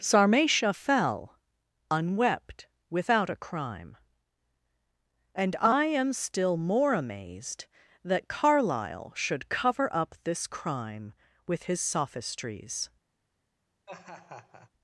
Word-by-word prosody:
"Sarmatia 215 +3 +6
fell, 275 +8 0 0.5
unwept, 185 +10 0 0.2
without 185 +3 +2
a 175 - -3
crime." 115 - -9 1.4
And 190 -3 -1
I 270 +7 +5
am 270 -3 +1
still 185 -7 0
more 230 - +2
amazed 100 - -7 0.4
that 185 0 -1
Carlyle 295 -1 +1
should - - -2
cover 260 +2 +1
up 165 0 -2
this 170 0 -3
crime 110 -6 -8 0.3
with 170 -2 -2
his 180 -1 -2
sophistries. 125 - -4
180 Hz, 90 wpm, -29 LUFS, -, 1.4 s, Sarmatia